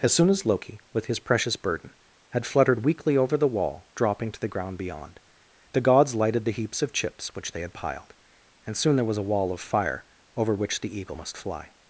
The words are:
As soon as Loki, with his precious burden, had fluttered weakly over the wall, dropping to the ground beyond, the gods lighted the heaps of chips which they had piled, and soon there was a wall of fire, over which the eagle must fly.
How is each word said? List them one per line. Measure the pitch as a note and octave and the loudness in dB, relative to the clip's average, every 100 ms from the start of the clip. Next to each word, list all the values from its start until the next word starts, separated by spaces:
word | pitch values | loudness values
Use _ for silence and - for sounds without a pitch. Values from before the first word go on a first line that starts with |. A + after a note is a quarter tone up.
As | B2+ | 4
soon | - F3 | 4 4
as | F#3+ A2 | 4 2
Loki, | F#2+ - G#2+ _ | 0 -4 -18 _
with | A2+ | -6
his | - A2+ | -4 -6
precious | - A#2 A#2+ | 0 0 0
burden, | - G2 E2 - _ _ _ _ | -4 -4 -4 -8 _ _ _ _
had | B2 | -6
fluttered | A#2 C#3 C3+ A#2 | 0 4 4 4
weakly | C3 E3 - | 0 0 2
over | C#3 C3 D3 | 2 2 2
the | D3 | 2
wall, | A2 E2 D#2+ - | 2 -2 -4 -16
dropping | - A2+ G#2 A2+ | -2 0 0 -4
to | - | -4
the | A2 | -6
ground | F#2+ F#2 F#2 | -4 -6 -6
beyond, | F#2 D#2 D2 F2 _ _ _ _ _ | -8 -8 -14 -18 _ _ _ _ _
the | C3+ | 2
gods | B2+ B2+ C#3+ | 6 6 6
lighted | A2+ A2 A#2 | 4 2 2
the | A2 | -2
heaps | A2 G#2+ - | -4 -6 -4
of | C#3+ | -4
chips | - - - - | -2 -6 -8 -12
which | - - | -10 -10
they | E2+ | -8
had | F2 | -8
piled, | - D#2+ C#2 - - _ _ _ _ | -6 -6 -6 -12 -20 _ _ _ _
and | - G#2+ | -10 -2
soon | D#3 | 2
there | C#3 | 4
was | A2+ G#2 | 2 0
a | G2+ | 0
wall | G2+ F#2+ | 0 0
of | F2+ | -4
fire, | - G#2+ F2+ C2+ - _ _ - | 0 0 0 -4 -10 _ _ -2
over | A2 | 0
which | G2 G2+ - | 0 0 -2
the | - G#2 | -4 -6
eagle | F#2 | -8
must | D2 - - | -10 -10 -10
fly. | G2 D#2 D2+ _ | -8 -8 -12 _